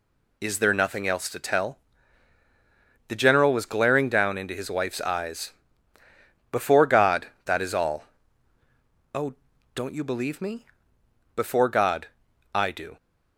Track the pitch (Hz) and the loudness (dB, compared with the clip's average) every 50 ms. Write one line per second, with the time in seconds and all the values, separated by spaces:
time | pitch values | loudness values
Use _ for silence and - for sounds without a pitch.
0 | _ _ _ _ _ _ _ _ 101 107 104 101 110 104 101 98 95 95 - 104 | _ _ _ _ _ _ _ _ -8 -6 -2 2 2 2 4 4 0 0 -2 -6
1 | 98 95 92 90 - - - 92 - - 107 92 95 117 143 _ _ _ _ _ | -4 -2 -4 -4 -4 -10 -10 -12 -6 -2 -2 -2 -2 -2 -8 _ _ _ _ _
2 | _ _ _ _ _ _ _ _ _ _ _ _ _ _ _ _ _ _ _ _ | _ _ _ _ _ _ _ _ _ _ _ _ _ _ _ _ _ _ _ _
3 | _ _ 117 104 123 131 135 143 143 143 131 117 107 _ - 107 113 120 127 135 | _ _ -6 4 4 6 6 6 4 4 2 0 -4 _ 0 2 2 4 4 2
4 | 139 123 117 107 101 101 95 95 95 90 90 92 95 92 95 90 92 95 - - | 2 0 0 0 0 0 -2 -6 -8 -10 -10 -10 -8 -6 -4 -2 -4 -4 -6 -6
5 | - 92 87 87 85 82 80 - - - _ _ _ _ _ _ _ _ _ _ | -4 -4 -4 -4 -4 -8 -10 -12 -14 -14 _ _ _ _ _ _ _ _ _ _
6 | _ _ _ _ _ _ _ _ _ _ - 120 - - 143 143 151 135 127 110 | _ _ _ _ _ _ _ _ _ _ -8 -6 2 4 6 6 6 6 6 6
7 | 104 95 87 85 - - _ _ _ - 90 90 95 90 104 95 85 78 76 76 | 6 4 2 0 -4 -10 _ _ _ -4 -2 -2 -2 -4 -2 -2 -2 -2 -4 -8
8 | - _ _ _ _ _ _ _ _ _ _ _ _ _ _ _ _ _ _ _ | -12 _ _ _ _ _ _ _ _ _ _ _ _ _ _ _ _ _ _ _
9 | _ _ - 135 147 143 127 _ _ _ _ _ _ _ _ - 123 135 - 151 | _ _ -8 -6 -6 -6 -10 _ _ _ _ _ _ _ _ -10 -10 -8 -8 -8
10 | 151 135 127 117 123 139 151 - 180 202 220 233 _ _ _ _ _ _ _ _ | -6 -4 -4 -4 -4 -6 -6 -6 -8 -8 -8 -10 _ _ _ _ _ _ _ _
11 | _ _ _ _ _ _ _ - 113 - - 123 127 123 110 110 101 92 85 82 | _ _ _ _ _ _ _ -6 -6 0 2 2 2 4 4 2 2 2 0 -4
12 | - - _ _ _ _ _ _ _ _ - 101 101 95 87 - 78 - - _ | -8 -16 _ _ _ _ _ _ _ _ -2 -2 -2 -2 -4 -10 -16 -16 -18 _
13 | _ _ _ _ _ _ _ | _ _ _ _ _ _ _